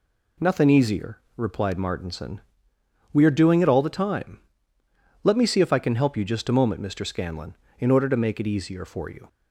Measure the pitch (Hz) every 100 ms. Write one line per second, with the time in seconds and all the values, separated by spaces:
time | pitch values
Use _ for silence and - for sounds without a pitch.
0 | _ _ _ _ 175 185 147 143 117 98
1 | 101 - _ - 113 - 101 90 95 85
2 | 90 - 60 95 _ _ _ _ _ _
3 | _ 147 156 139 160 170 180 127 147 -
4 | 202 151 - 95 _ _ _ _ _ _
5 | _ _ 190 220 240 196 170 131 - 117
6 | 143 113 98 113 - 123 123 82 98 -
7 | 98 - 87 78 98 - _ _ 123 131
8 | 135 123 113 104 107 104 90 92 92 95
9 | 76 - 87 _ _